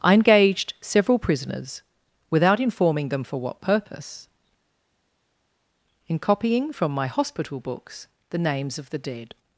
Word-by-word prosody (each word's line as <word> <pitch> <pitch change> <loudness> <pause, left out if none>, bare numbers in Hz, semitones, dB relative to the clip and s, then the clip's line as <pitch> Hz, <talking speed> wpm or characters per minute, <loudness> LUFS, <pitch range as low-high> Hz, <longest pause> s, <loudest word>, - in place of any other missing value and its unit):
I 180 +2 +7
engaged 210 -3 +6
several 215 +4 +3
prisoners, 95 - -4 0.5
without 180 +6 +5
informing 170 - 0
them 140 -1 -3
for 135 +2 -7
what 125 0 -8
purpose, 195 -7 -3 1.8
in 165 -1 -3
copying 230 - 0
from 170 - -3
my 135 -1 -3
hospital 160 - -4
books 125 0 -11 0.2
the 170 - -6
names 140 -5 -3
of 140 -4 -13
the 155 - -6
dead. 120 -4 -11
165 Hz, 130 wpm, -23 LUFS, 140-205 Hz, 1.8 s, I